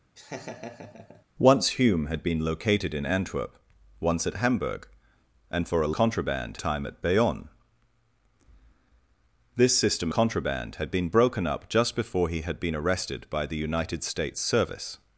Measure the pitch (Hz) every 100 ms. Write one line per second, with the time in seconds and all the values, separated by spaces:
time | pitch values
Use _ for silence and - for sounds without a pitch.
0 | _ - - 135 - 117 117 - - -
1 | - - _ - 127 135 - - 123 87
2 | 73 80 87 82 80 78 113 104 85 76
3 | 69 95 90 69 58 - _ _ - -
4 | 82 85 90 90 123 117 69 50 - -
5 | _ _ _ _ _ 87 82 85 76 78
6 | 113 104 73 67 58 - 85 73 69 -
7 | 85 98 113 58 - _ _ _ _ _
8 | _ _ _ _ _ - - _ _ _
9 | _ _ _ _ _ 113 123 - 107 -
10 | 82 95 113 95 71 67 57 - 78 92
11 | 87 110 123 104 82 69 - 110 120 -
12 | 107 92 85 82 82 80 85 78 82 90
13 | - 65 - 76 73 78 76 82 80 80
14 | - - 73 - - 120 92 - - -
15 | _